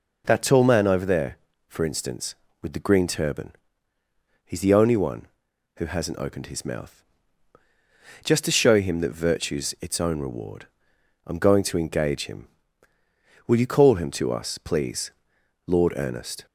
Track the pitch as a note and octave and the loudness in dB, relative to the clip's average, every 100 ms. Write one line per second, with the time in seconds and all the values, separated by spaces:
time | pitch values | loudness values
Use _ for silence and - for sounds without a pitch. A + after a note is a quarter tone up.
0 | _ _ - A2 - C3+ B2+ A#2 G2+ F#2 | _ _ -2 0 4 4 6 4 4 0
1 | F#2+ F2 C2+ - _ _ _ - D#2+ C2 | 2 -2 -2 -10 _ _ _ -4 -4 -4
2 | C2+ A#1+ - - _ _ D#2+ D2 - G2 | -8 -10 -12 -14 _ _ -10 -8 2 2
3 | F2+ - D2+ B1+ - _ _ _ _ _ | 2 -2 -4 -6 -12 _ _ _ _ _
4 | _ _ _ _ _ F2 G2 G2+ A2+ A#2 | _ _ _ _ _ -4 4 4 4 2
5 | D#2+ A1+ A#1+ _ _ _ _ _ E2 F2 | -2 -6 -16 _ _ _ _ _ -6 -6
6 | D#2+ - C#2 C#2 C2+ C2+ C#2 A#1 - _ | -6 -8 -10 -10 -12 -12 -10 -12 -14 _
7 | _ _ _ _ _ _ _ _ _ _ | _ _ _ _ _ _ _ _ _ _
8 | - - - D#3 - - B2+ G#2+ F#2+ E2+ | -20 -14 0 0 2 2 6 4 2 -2
9 | D#2+ D#2+ E2 - - C#2+ C#2 - E2+ - | -4 -2 0 0 -2 -6 -8 -10 -8 -4
10 | E2+ D#2 C2+ A#1 G#1 G1+ - _ _ _ | -2 -2 -6 -8 -12 -16 -20 _ _ _
11 | _ _ - E2+ G2+ G2+ F#2+ F2+ D#2+ E2+ | _ _ -12 2 4 4 2 -4 -2 -2
12 | D2+ C#2 - G1+ A1 _ _ _ _ _ | -2 -4 -8 -12 -18 _ _ _ _ _
13 | _ _ _ _ - A#2 B2 - C#3+ G2 | _ _ _ _ 0 0 2 6 8 6
14 | D2 - B1+ A#1 - - - D#2+ C2 - | -2 -4 -4 -4 -6 -12 -4 -2 -2 -6
15 | - _ _ _ _ _ - F2 F2 - | -10 _ _ _ _ _ 0 2 2 0
16 | C#2 A#1+ - - - | -6 -8 -12 -14 -16